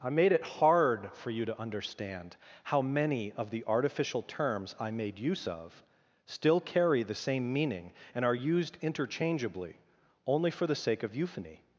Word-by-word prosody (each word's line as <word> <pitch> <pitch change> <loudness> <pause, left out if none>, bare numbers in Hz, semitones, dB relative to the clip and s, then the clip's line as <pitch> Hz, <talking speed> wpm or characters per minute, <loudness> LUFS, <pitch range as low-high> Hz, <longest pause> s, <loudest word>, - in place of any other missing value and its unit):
I 125 - -2
made 165 +7 +6
it 165 - +5
hard 155 -11 +4
for - - -9
you 115 0 -2
to 115 -1 -5
understand 100 -4 -7 0.3
how 145 -1 +3
many 135 -5 0
of 115 -2 -6
the 115 0 -5
artificial 120 +6 +1
terms 95 -1 -3
I 110 - -3
made 105 -2 -5
use 165 - -2
of 80 -1 -8 0.4
still 160 +3 +3
carry 170 -6 +3
the 105 -1 -5
same 130 0 -1
meaning 120 - -1 0.2
and 125 0 -1
are 120 0 +4
used 160 +6 0
interchangeably 150 - -2 0.5
only 155 +6 +3
for 175 +2 -1
the 150 -3 +1
sake 115 -3 -1
of 110 -1 -5
euphony. 110 - -6
120 Hz, 170 wpm, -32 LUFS, 105-155 Hz, 0.5 s, made